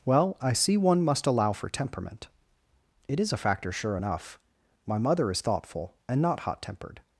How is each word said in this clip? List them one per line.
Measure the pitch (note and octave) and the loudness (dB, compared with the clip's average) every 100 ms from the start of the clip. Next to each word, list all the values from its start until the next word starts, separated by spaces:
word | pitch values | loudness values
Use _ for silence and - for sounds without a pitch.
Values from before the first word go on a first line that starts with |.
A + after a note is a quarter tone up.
Well, | - C3+ F#3 - | 4 4 4 0
I | C3 | -2
see | A#2+ - G#3 | 2 2 4
one | F#3 F3 | 4 4
must | D#3+ C3+ - | 4 2 2
allow | A#2+ G#2+ | 2 2
for | G2+ - | 0 -6
temperament. | - - - F2+ A2 - _ _ _ _ _ _ _ - | -4 -6 -6 -10 -12 -18 _ _ _ _ _ _ _ -6
It | C#3+ | -2
is | G#3 | -2
a | - | 0
factor, | - G2 F#2 | 0 0 -2
sure | - G#2+ F#2+ | -4 -2 -2
enough. | G2+ D#2+ - - _ _ _ _ - | -2 -4 -8 -20 _ _ _ _ -4
My | G#2+ | 0
mother | B2 F3 A#2 | 2 2 0
is | - | -2
thoughtful, | - F#2+ - - E2+ _ - | 0 -2 -4 -10 -10 _ -4
and | B2+ | 0
not | E3+ D#3 | 0 0
hot | - - | -4 -6
tempered. | - F2+ - - _ | -10 -12 -14 -16 _